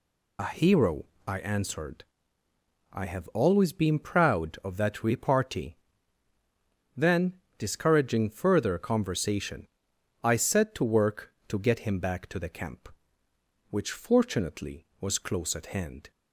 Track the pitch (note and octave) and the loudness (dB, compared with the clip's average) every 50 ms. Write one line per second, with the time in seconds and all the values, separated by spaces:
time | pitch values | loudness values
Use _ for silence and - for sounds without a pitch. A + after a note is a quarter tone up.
0 | _ _ _ _ _ _ _ - G2+ - - - D#3 F3+ G3+ D#3+ A2+ F2+ D#2 C#2 | _ _ _ _ _ _ _ -10 -10 -10 -4 2 4 4 6 6 4 2 0 -4
1 | - _ _ _ _ - G2 G2 - G2 G#2 G#2 G2 - - E2 D#2 C#2+ D#2 - | -10 _ _ _ _ -8 -8 -6 -4 -2 -2 -2 -2 -4 -6 -8 -10 -10 -12 -16
2 | - _ _ _ _ _ _ _ _ _ _ _ _ _ _ _ _ _ - - | -20 _ _ _ _ _ _ _ _ _ _ _ _ _ _ _ _ _ -10 -8
3 | F#2+ E2+ F2 F#2 E2 - _ G#2+ B2+ E3+ G3 G3+ G3 D#3+ - - D#3+ D#3 D#3 D3 | -8 -6 -8 -10 -10 -6 _ 2 4 4 6 4 4 2 2 0 2 2 2 0
4 | - - - F3+ E3+ D3+ A2 E2+ D#2+ D#2+ - - - G2+ F2+ F#2+ G#2 G#2 - - | -2 0 2 4 4 4 4 2 -2 -6 -8 -8 -8 -8 -2 0 -2 -2 -2 -2
5 | - A2 A2+ - - - C3+ C3 B2+ - - F#2 C2+ D2 - _ _ _ _ _ | 0 0 0 0 2 2 2 2 2 -2 -6 -8 -8 -8 -14 _ _ _ _ _
6 | _ _ _ _ _ _ _ _ _ _ _ _ _ _ _ _ _ _ _ B2 | _ _ _ _ _ _ _ _ _ _ _ _ _ _ _ _ _ _ _ 0
7 | D3 E3+ F3+ E3+ F3+ F3+ F3+ _ _ _ _ _ - G2 - - - D#3+ D#3+ D3+ | 2 2 4 2 0 -2 -4 _ _ _ _ _ -8 -8 -8 0 2 4 4 4
8 | C#3 A#2+ A#2+ A2+ A2 G#2 - - - F#3 F#3+ E3 A#2+ G2+ F2 E2+ - - A2+ A2 | 4 2 0 0 0 0 -4 -2 2 4 4 4 2 0 -2 -4 -2 -2 -2 0
9 | G2+ F#2+ F2 - - G#2+ G#2 G2+ - - - C2 - _ _ _ _ _ _ _ | 0 -2 -4 -2 -2 -2 -2 -2 -4 -8 -12 -12 -16 _ _ _ _ _ _ _
10 | _ _ _ _ - A#2 A#2+ A2+ - - - G#3 A3 G#3+ _ - D3 A2+ A2 A2 | _ _ _ _ 0 0 2 2 0 2 2 2 2 2 _ -4 -2 2 4 4
11 | G#2 G#2+ - - - _ _ _ _ _ - G2+ G2 A#2 A#2 - - A2 G2 F#2 | 4 4 0 -4 -18 _ _ _ _ _ -6 0 2 0 0 0 -2 -4 -4 -2
12 | F2+ F#2 F2+ F2 - _ - F#2+ E2+ E2 - - F2+ D2+ A#1+ _ _ - - _ | -2 -4 -4 -6 -8 _ -10 -8 -8 -8 -8 -10 -10 -10 -10 _ _ -20 -20 _
13 | _ _ _ _ _ _ _ _ _ _ _ _ _ _ - G#2 G2 - - - | _ _ _ _ _ _ _ _ _ _ _ _ _ _ -6 -4 -4 -6 -12 -12
14 | - - A#3+ B3 A#3+ - - B2 F#2 D2 - - - C#2+ C#2+ - _ _ _ _ | 0 4 4 4 4 2 -2 -2 -2 -2 -6 -8 -10 -10 -10 -14 _ _ _ _
15 | - G2 - - _ - G#2 F2+ E2 - - E2 - - - G2+ F2+ D2 B1+ C#2 | -4 -4 -4 -4 _ -4 -4 -4 -4 -4 -8 -8 -10 -8 -6 -6 -6 -6 -10 -14
16 | - - _ _ _ _ | -18 -20 _ _ _ _